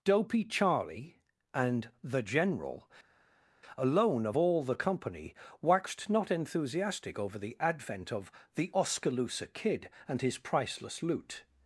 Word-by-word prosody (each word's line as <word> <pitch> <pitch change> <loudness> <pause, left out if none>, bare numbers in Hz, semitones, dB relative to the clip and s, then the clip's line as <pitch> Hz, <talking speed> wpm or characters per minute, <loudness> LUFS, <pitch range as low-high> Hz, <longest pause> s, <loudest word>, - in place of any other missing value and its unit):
Dopey 210 +2 +4
Charlie 170 - +1 0.3
and 125 -3 +1
The 135 -1 -1
General, 130 - 0 0.9
alone 130 - +4
of 105 - -1
all 170 0 +5
the 130 -2 0
company, 140 - -3 0.3
waxed 180 +6 +3
not 215 -3 +3
enthusiastic 170 - -1
over 100 0 -4
the 105 +3 -8
advent 125 - -1
of 95 -4 -5 0.2
The 160 +4 -1
Oskaloosa 125 -9 +1
Kid - - -2 0.2
and 125 +1 -2
his 125 -2 +1
priceless - - -2
loot. - - -3
150 Hz, 125 wpm, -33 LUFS, 120-185 Hz, 0.9 s, all